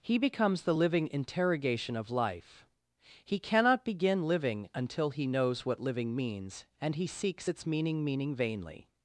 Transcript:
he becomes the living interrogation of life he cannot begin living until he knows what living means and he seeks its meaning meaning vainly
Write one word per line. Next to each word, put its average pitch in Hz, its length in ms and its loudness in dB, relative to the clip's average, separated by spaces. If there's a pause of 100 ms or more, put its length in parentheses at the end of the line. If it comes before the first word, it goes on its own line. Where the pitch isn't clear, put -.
he 233 140 0
becomes 220 460 2
the 175 100 2
living 160 380 4
interrogation 139 880 0
of 110 120 -6
life 110 560 -4 (600)
he 202 160 -2
cannot 233 440 4
begin 185 440 2
living 120 460 0
until 131 340 -2
he 143 160 -4
knows 127 400 0
what 123 140 -2
living 120 360 -2
means 104 520 -6 (120)
and 151 160 -2
he 170 120 -2
seeks - 420 -4
its - 180 -4
meaning 156 380 0
meaning 139 320 -2
vainly 98 540 -4 (140)